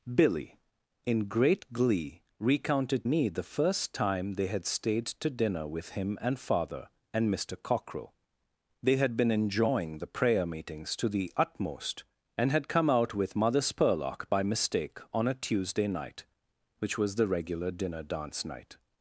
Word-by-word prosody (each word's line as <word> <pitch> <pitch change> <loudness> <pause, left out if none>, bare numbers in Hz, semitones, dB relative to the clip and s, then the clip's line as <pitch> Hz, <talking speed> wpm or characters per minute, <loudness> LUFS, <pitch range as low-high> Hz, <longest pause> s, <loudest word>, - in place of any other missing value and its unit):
Billy, 125 0 +2 0.5
in 115 -3 +1
great 125 - +3
glee, 115 - 0 0.2
recounted 135 +1 +1
me 145 +5 +2
the - - -3
first 180 +6 +1
time 95 0 -1
they 100 0 0
had 95 -2 -3
stayed 115 +3 +1
to 155 - -1
dinner 110 - -1
with 80 +3 -7
him 100 +1 -4
and 125 +3 0
father - - -2 0.2
and 110 -2 +2
Mister 95 - -2
Cockrell. - - -4 0.7
They 130 +1 +5
had 135 -4 +2
been 120 -1 +4
enjoying 105 -7 +1
the - - -7
prayer 115 -8 +2
meetings 80 -1 -5
to 115 - +1
the 100 -4 -2
utmost - - -2 0.3
and 125 +3 +3
had 155 -2 +2
come 165 -3 +4
out 115 -3 +3
with 100 -1 -1
Mother 115 +6 +3
Spurlock 75 - +1
by 100 -1 +3
mistake 110 +3 0
on 115 +1 +1
a 130 - +2
Tuesday 105 -5 -1
night, 90 -6 -6 0.5
which - - -2
was 105 -2 0
the 115 -1 +4
regular 90 -1 -2
dinner 85 -3 -5
dance 75 0 -4
night. - - -12
110 Hz, 160 wpm, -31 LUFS, 95-125 Hz, 0.7 s, They